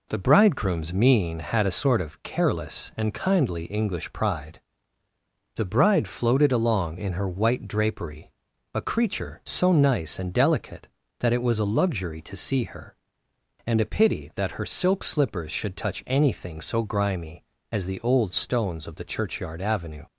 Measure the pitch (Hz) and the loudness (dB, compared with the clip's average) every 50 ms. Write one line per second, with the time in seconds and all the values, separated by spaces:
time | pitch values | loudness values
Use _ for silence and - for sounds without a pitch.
0 | _ _ - 104 - 123 143 185 220 208 139 - - 95 87 82 80 80 87 95 | _ _ -6 -2 2 4 6 6 6 4 4 2 -2 0 0 0 -2 -2 0 4
1 | 110 131 131 110 90 85 82 80 80 - - 113 101 98 - - - 139 123 101 | 4 6 4 4 2 -2 -4 -6 -6 -2 0 0 2 2 2 2 2 2 2 2
2 | 85 78 - _ _ - - - 175 147 107 90 78 76 - - - - - - | 0 -4 -8 _ _ -8 -2 0 0 0 0 -2 -4 -6 -8 -8 -8 -8 -6 -2
3 | 110 107 - - - 190 196 185 139 92 87 85 82 85 98 107 110 101 92 80 | -2 -2 -2 -2 0 2 2 2 2 0 -2 -6 -6 -4 -2 -2 0 0 -2 -4
4 | - - - - 110 104 87 71 73 78 - - _ _ _ _ _ _ _ _ | -6 -8 -4 -2 0 0 0 -2 -6 -12 -16 -20 _ _ _ _ _ _ _ _
5 | _ _ _ _ _ _ _ _ _ _ _ - 107 90 98 117 156 208 208 170 | _ _ _ _ _ _ _ _ _ _ _ -4 -4 0 2 4 4 4 4 2
6 | 110 - - - 123 117 127 135 151 135 135 117 113 117 113 98 87 80 82 - | 0 -2 -6 0 2 2 4 4 4 2 2 2 2 2 2 2 0 -2 -4 -4
7 | 101 95 87 87 101 95 87 92 107 117 123 - - 98 - 107 107 110 107 - | -4 -2 -2 -2 -2 -2 0 0 0 0 0 0 -6 -4 0 0 0 0 0 -2
8 | 85 80 - - 95 - _ _ _ _ _ _ _ _ - 113 - - - 226 | -8 -8 -8 -12 -16 -18 _ _ _ _ _ _ _ _ -6 -4 -4 -2 0 0
9 | 240 208 - - 85 85 - - _ - - - 185 180 180 151 139 139 127 92 | 0 0 0 -4 -4 -6 -8 -12 _ -2 0 2 4 6 6 6 6 6 4 2
10 | 80 - - - 92 90 90 120 131 156 160 117 - - 87 - - _ _ _ | 0 -4 -4 -2 -4 0 2 2 4 4 2 0 -2 -8 -16 -16 -16 _ _ _
11 | _ _ _ _ - 117 117 123 120 123 117 107 104 101 107 139 170 185 135 90 | _ _ _ _ 0 2 2 2 2 2 2 2 2 2 2 2 2 2 0 -2
12 | 92 85 80 82 - - - - - - 139 131 113 - - 78 - - _ _ | -4 -6 -6 -8 -10 -8 -6 -4 -2 0 0 0 -2 -2 -8 -12 -14 -14 _ _
13 | _ _ _ _ _ _ _ _ _ _ _ _ _ 113 117 110 107 - - - | _ _ _ _ _ _ _ _ _ _ _ _ _ 0 0 0 0 0 2 2
14 | 220 202 113 - 76 80 _ - 98 92 - - 107 - - - - 180 196 190 | 2 2 2 -2 -8 -8 _ -4 -4 -2 -2 -6 -4 -2 0 0 2 2 0 0
15 | - - - 151 143 - - 90 80 78 - - - 101 95 - - 101 - - | -2 -2 2 0 0 0 -2 -6 -6 -4 -6 -4 -4 -4 -6 -4 -4 -4 -4 -4
16 | - - 131 139 151 135 98 - - 92 80 80 - - - 113 113 104 - 104 | -6 -2 0 2 2 2 2 -2 -8 -10 -8 -4 -4 -2 0 -2 -2 0 0 0
17 | 101 101 95 87 82 78 82 - _ _ _ _ _ _ - 104 87 90 95 - | 0 0 0 -2 -6 -8 -12 -16 _ _ _ _ _ _ -4 -2 -2 -2 -4 -2
18 | - 120 131 131 113 92 - - - - 127 120 110 95 85 80 - 82 78 - | 0 2 2 2 2 2 0 -2 0 0 0 0 0 -2 -4 -6 -8 -10 -10 -10
19 | - - - - 110 - - - 98 80 80 85 95 104 110 95 85 80 76 76 | -8 -6 -4 -4 -4 -4 -4 -6 -6 -6 -6 -4 -2 -2 -2 -2 -2 -6 -10 -10
20 | - - _ | -14 -16 _